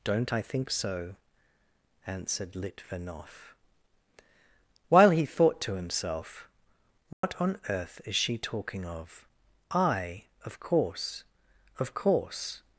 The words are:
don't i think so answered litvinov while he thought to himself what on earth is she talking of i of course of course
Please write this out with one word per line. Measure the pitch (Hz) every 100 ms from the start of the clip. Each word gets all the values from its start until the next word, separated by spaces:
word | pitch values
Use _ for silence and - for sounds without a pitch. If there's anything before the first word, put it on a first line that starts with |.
don't | - 104 120
i | 113
think | - 135 131
so | - 104 92 87 95 _ _ _ _ _ _ _ _ -
answered | 95 87 - 90
litvinov | 92 92 - - 92 90 80 76 - - - _ _ _ _ _ - _ _ _ _ _ _ _
while | 170 202
he | 165
thought | 143 - 160 -
to | -
himself | 95 87 - 90 80 - - - _ _ _ _ _ _
what | - 190 -
on | 180 190 -
earth | 95 87 -
is | -
she | 98 - 117
talking | - 110 - 98
of | 87 82 82 - - _ _ _ _
i | 180 180 101 87 90 _ _
of | 117 -
course | - 170 95 - - - - _ _ _ _ -
of | 131
course | - 196 156 92 - - - _